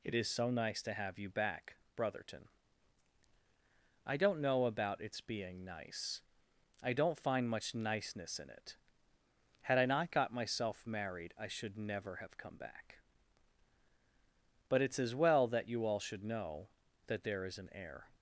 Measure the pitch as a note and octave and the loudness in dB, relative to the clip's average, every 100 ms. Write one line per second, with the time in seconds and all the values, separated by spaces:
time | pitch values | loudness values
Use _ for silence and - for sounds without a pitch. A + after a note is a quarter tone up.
0 | - A#2 A2+ - A#2+ B2 A2+ G2+ - G#2 | 0 0 0 0 2 2 0 -2 -4 -4
1 | G2 F2+ G2+ G#2+ G#2+ D#2+ - - _ - | -4 -4 -4 0 -2 -2 -12 -20 _ -2
2 | A2 - - C#2 - _ _ _ _ _ | -2 -2 -14 -14 -16 _ _ _ _ _
3 | _ _ _ _ _ _ _ _ _ _ | _ _ _ _ _ _ _ _ _ _
4 | - C#3 G3 E3 C#3 C3 B2 G#2+ G#2 G2 | -4 4 4 4 4 6 4 2 0 0
5 | G#2+ - - A2 F#2 F#2 F#2 E2 - - | -6 -8 -6 -4 -4 -8 -8 -10 -10 -8
6 | - - _ _ _ _ _ _ B2+ B2+ | -6 -8 _ _ _ _ _ _ -2 2
7 | E3 D3+ C#3 C3 A#2+ A2 - A#2 A2 A2 | 2 2 2 2 2 0 -2 -2 -2 -2
8 | - - E2 - C#2+ G#1 - - _ _ | -4 -10 -8 -8 -10 -16 -18 -20 _ _
9 | _ _ _ _ _ _ - C3 B2+ C#3 | _ _ _ _ _ _ 2 4 6 2
10 | E3+ D3 C3 B2 A2+ - A#2 - A#2 A2 | 2 2 2 0 -2 0 0 -2 -4 -2
11 | G2 F2+ E2+ - G#2+ - A2+ G2+ G#2 G2+ | -2 -4 -8 -8 -6 -4 -6 -4 -4 -4
12 | G2+ F2+ - - F2 E2 - - - - | -4 -8 -10 -12 -12 -10 -10 -12 -20 -20
13 | _ _ _ _ _ _ _ _ _ _ | _ _ _ _ _ _ _ _ _ _
14 | _ _ _ _ _ _ _ C3 C3+ - | _ _ _ _ _ _ _ 4 4 2
15 | B2 B2+ E3 D3+ A#2+ A#2 A2 A#2 A2 G#2 | 0 4 6 8 6 4 0 0 2 0
16 | - G#2 G#2 A2+ F2+ D#2 G2+ _ _ _ | -2 -6 -4 -4 -4 -6 -10 _ _ _
17 | - A2 - G2+ F#2+ F2+ F#2 F#2 F2 B1+ | -6 -2 0 -2 -2 -6 -10 -10 -10 -10
18 | - - | -14 -20